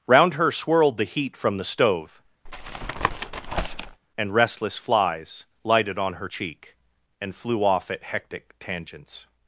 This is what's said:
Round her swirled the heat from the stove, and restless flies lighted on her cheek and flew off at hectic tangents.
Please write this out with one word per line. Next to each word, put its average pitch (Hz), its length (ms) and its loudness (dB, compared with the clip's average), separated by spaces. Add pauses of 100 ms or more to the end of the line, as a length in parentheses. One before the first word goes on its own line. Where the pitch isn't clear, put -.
Round 151 260 8
her 151 180 0
swirled 156 460 2
the 110 60 -2
heat 135 340 -6
from 101 200 0
the 95 60 -4
stove, 92 600 0 (1900)
and 101 160 -4
restless 113 440 2
flies 90 680 0 (180)
lighted 110 340 2
on 95 160 -2
her 90 140 -10
cheek - 520 -10 (440)
and 98 140 -8
flew 117 280 -2
off 95 280 2
at - 140 -8
hectic - 540 -10
tangents. 85 680 -12 (180)